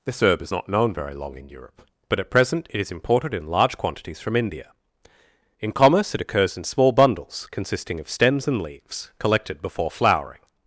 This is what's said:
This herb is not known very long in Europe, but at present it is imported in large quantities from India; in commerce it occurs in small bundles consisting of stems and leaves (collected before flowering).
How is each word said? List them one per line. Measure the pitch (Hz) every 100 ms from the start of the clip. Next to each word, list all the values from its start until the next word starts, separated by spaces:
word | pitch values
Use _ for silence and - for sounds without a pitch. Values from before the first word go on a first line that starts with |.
This | - 123
herb | 107 85
is | 85
not | 95 -
known | 101 117
very | 80 71 69
long | 71 67
in | 67
Europe, | 65 62 _ _ _ _
but | -
at | 95
present | 127 127 165 -
it | 104
is | 95
imported | 85 - 123 151
in | 101 78
large | 87 117 -
quantities | 85 73 - 82
from | - 117
India; | 110 67 - _ _ _ _ _ _ _ _ _
in | 107
commerce | - 139 180 208
it | -
occurs | - 104 95 -
in |
small | - - 131
bundles | 120 135 101 - - -
consisting | - 95 95 - 85
of | 76
stems | - 123 143 139
and | 120
leaves | 78 71 _ - - _
(collected | 110 107 - 76
before | 90 - 82
flowering). | - 117 85 67 - _ _